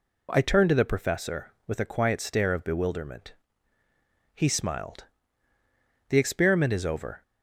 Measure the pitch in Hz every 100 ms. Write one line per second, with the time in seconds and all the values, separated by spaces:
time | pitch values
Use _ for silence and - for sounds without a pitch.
0 | _ _ - 135 - 196 190 139 110 98
1 | - 85 - 82 - _ - 110 104 -
2 | 117 110 - 110 98 90 85 82 90 85
3 | 73 60 - - _ _ _ _ _ _
4 | _ _ _ - 147 - 90 67 50 -
5 | - _ _ _ _ _ _ _ _ _
6 | _ 135 131 - 180 185 139 101 87 78
7 | 62 - _ _